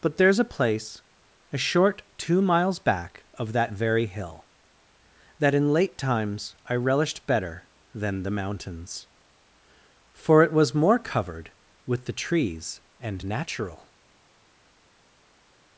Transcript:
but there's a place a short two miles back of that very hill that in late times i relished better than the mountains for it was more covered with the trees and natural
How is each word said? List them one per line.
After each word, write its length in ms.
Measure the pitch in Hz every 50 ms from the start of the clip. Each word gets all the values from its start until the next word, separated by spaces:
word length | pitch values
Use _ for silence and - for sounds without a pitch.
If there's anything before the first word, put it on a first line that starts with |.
but 160 | - 160 147
there's 220 | - 185 190 196 208
a 140 | 240 240 -
place 500 | - 131 117 107 110 - - - - _ _ _ _ _ _ _ _ _ _
a 40 | -
short 460 | 135 - - - 175 185 202 196 - - _ _
two 240 | - - - 170 185
miles 380 | 196 185 170 170 180 190 185 -
back 460 | _ - 101 90 85 - - - _ _ -
of 140 | - 123 110
that 220 | 110 120 117 -
very 340 | 104 98 113 113 113 113 117
hill 400 | 110 92 107 95 82 78 - - _ _ _ _ _ _ _ _ _ _ _ _ _ _ _ _ - _ _
that 160 | 147 143 135
in 180 | 143 147 147 147
late 240 | 160 190 185 -
times 580 | - - 131 123 113 107 104 101 104 - - - _ _
i 80 | - 127
relished 500 | 123 123 131 135 143 156 151 - - _
better 380 | - 127 110 92 85 82 87 - _ _ _ _ _ -
than 260 | 110 101 104 98 95
the 100 | 92 98
mountains 760 | 104 101 95 98 104 98 - 98 87 82 85 - - - - _ _ _ _ _ _ _ _ _ _ _ _ _ _ _ _ _ _ _ _ _ _
for 300 | - - - 156 156 160
it 100 | 156 160
was 220 | 156 151 135 127
more 240 | 147 151 190 233 240
covered 500 | - - - 127 92 87 80 82 82 - _ _ _ _ _ _ _
with 180 | - 123 120 123
the 80 | - 110
trees 680 | - - - 170 170 139 95 82 80 78 - - - _ _ _ _
and 240 | 123 110 101 90 95
natural 600 | 95 104 123 170 - - - 110 90 78 - - _ _ _ _ _ _ _ _ _ _ _ _ _ _ _ _ _ _ _ _ _ _ _ _ _ _ _ _ _ _ _ _ _ _ _ _ _ _